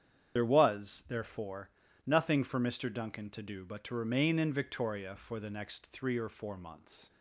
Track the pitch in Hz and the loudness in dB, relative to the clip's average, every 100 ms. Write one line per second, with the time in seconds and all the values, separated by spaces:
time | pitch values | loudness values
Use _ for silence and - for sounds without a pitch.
0 | _ _ _ 120 117 143 139 104 101 - | _ _ _ 0 6 8 8 6 -6 -12
1 | - 117 110 - 101 95 98 _ _ _ | -6 -6 -6 -8 -6 -8 -12 _ _ _
2 | - 156 156 147 123 127 120 - 123 107 | 4 4 6 2 2 0 0 -2 -4 -4
3 | 110 110 104 110 107 98 92 104 - 120 | -6 -8 -10 -10 -8 -10 -8 -10 -6 -4
4 | 113 127 156 160 156 139 131 - 117 101 | 0 2 2 2 2 0 -4 -2 -2 -2
5 | 95 98 - 113 104 104 104 - - - | -8 -12 -8 -8 -6 -8 -8 -12 -14 -6
6 | 131 120 110 - 104 95 85 78 - - | -2 -2 -4 -6 -8 -8 -12 -16 -16 -16
7 | - _ | -16 _